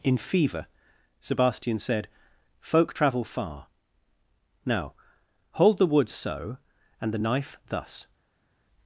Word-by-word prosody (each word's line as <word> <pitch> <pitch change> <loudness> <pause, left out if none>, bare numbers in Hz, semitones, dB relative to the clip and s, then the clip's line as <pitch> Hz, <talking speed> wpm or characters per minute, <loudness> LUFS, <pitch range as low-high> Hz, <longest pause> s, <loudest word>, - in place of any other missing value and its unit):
"In 130 -1 +3
fever," 150 - 0 0.5
Sebastian 125 -2 +1
said, 110 -1 -2 0.5
"folk 165 +1 +3
travel 130 -5 +2
far. 75 -9 -7 1.0
Now, - - -2 0.6
hold 205 +5 +6
the 190 - +6
wood 150 -4 +3
so, - - -6 0.4
and 110 0 -2
the 110 -1 -1
knife 130 +5 -1
thus." - - -6
125 Hz, 110 wpm, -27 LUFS, 110-150 Hz, 1.0 s, hold